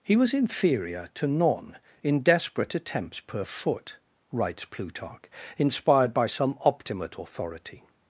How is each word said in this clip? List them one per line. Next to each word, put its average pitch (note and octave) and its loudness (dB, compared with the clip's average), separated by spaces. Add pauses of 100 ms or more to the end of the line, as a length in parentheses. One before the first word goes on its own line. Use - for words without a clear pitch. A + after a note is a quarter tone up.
He G3+ 4
was B3 4
inferior G2+ 0
to - -2
none D3 2 (240)
in C#3+ 2
desperate E3+ 2
attempts G2+ -6
per G2+ -8
foot - -6 (320)
writes G2 -4
Plutarch, - -12 (280)
inspired C3+ 4
by A#2 2
some C3+ -2 (100)
Optimate G2 0
authority. E2+ -12 (260)